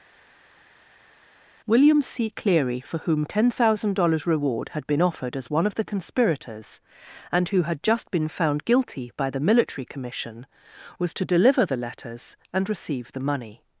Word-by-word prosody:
William 285 +7 +6
C. 235 -4 -2
Cleary, 145 - +1
for 165 - -6
whom 155 -2 0
ten 215 +9 +2
thousand 220 -4 +2
dollars 165 -4 +1
reward 145 -8 0
had 150 -3 -5
been 145 +3 +1
offered 140 -8 -1
as 130 -2 -6
one 160 +4 +1
of 210 - -1
the 220 - -1
conspirators, 165 - -2 0.5
and 175 0 +2
who 185 -1 +2
had 165 -2 -4
just 225 +1 +1
been 160 -4 0
found 150 -2 -1
guilty 235 - 0
by 135 -2 -2
the 135 - -4
Military 165 - +2
Commission, 125 -3 -8 0.5
was 175 -2 -2
to 190 - -1
deliver 185 +10 +5
the 135 - -1
letters 120 0 -7 0.2
and 190 +1 0
receive 145 - -4
the 135 - -7
money. 130 -6 -4
160 Hz, 160 wpm, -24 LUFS, 135-210 Hz, 0.5 s, William